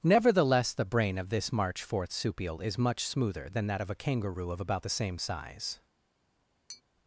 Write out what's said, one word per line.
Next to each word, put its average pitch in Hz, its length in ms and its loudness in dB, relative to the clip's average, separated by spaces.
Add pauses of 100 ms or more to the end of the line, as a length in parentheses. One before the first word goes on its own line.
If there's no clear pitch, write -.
Nevertheless 170 680 6
the 113 120 0
brain 98 340 2
of 92 100 -6
this 110 240 0
March 98 300 0
fourth 95 260 -2
supial 87 540 -4
is 107 120 -4
much 120 300 0
smoother 117 460 -2
than 104 160 -2
that 101 140 -2
of 98 100 -6
a 98 40 -4
Kangaroo 98 540 -2
of 87 100 -4
about 95 260 -4
the 101 60 -8
same 95 300 -4
size. - 600 -8 (1300)